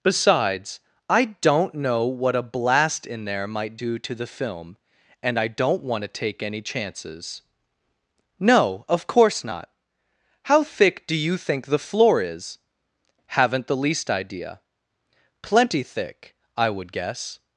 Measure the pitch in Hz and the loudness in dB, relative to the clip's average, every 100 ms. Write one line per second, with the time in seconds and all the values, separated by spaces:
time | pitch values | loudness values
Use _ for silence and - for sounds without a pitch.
0 | 190 185 - 160 107 95 - - _ _ | 0 2 4 4 2 -4 -10 -18 _ _
1 | - 208 247 202 160 147 190 151 139 117 | 0 0 0 2 2 4 0 -2 -2 0
2 | 120 127 127 123 120 127 120 135 156 - | -2 0 0 0 -4 -4 2 2 2 -4
3 | - 117 104 101 101 107 107 113 120 113 | -10 -10 -6 -6 -4 -6 -8 -6 -6 -6
4 | - 117 120 - 123 87 85 98 _ _ | -8 -8 -10 -6 -8 -8 -14 -18 _ _
5 | _ _ 123 117 110 113 131 185 135 110 | _ _ -2 0 -2 0 0 0 -2 -4
6 | 104 - 110 98 107 110 107 131 101 - | -4 -4 -6 -4 -8 -8 -8 -6 -8 -10
7 | - 80 - - _ _ _ _ _ _ | -12 -12 -14 -16 _ _ _ _ _ _
8 | _ _ _ _ 202 247 113 95 - 170 | _ _ _ _ 6 6 4 -2 -2 -2
9 | - 240 220 - 117 87 - _ _ _ | 4 6 6 4 -8 -8 -10 _ _ _
10 | _ _ _ _ - 294 294 - 190 - | _ _ _ _ 2 2 2 2 2 2
11 | - 160 156 180 - 135 127 143 - 202 | -4 -2 0 -2 -2 -4 0 -2 -2 4
12 | 226 139 90 82 - - _ _ _ _ | 4 4 0 -6 -12 -16 _ _ _ _
13 | _ _ _ - 123 131 117 135 143 165 | _ _ _ 2 2 2 -2 0 0 -2
14 | - 98 98 95 82 90 _ _ _ _ | -2 -4 -4 -10 -10 -12 _ _ _ _
15 | _ _ _ _ - 208 247 156 120 - | _ _ _ _ 2 2 4 0 -4 -6
16 | 90 - - _ _ - 113 98 90 92 | -6 -10 -20 _ _ 0 0 0 -6 -6
17 | 90 123 - - _ | -6 -8 -12 -16 _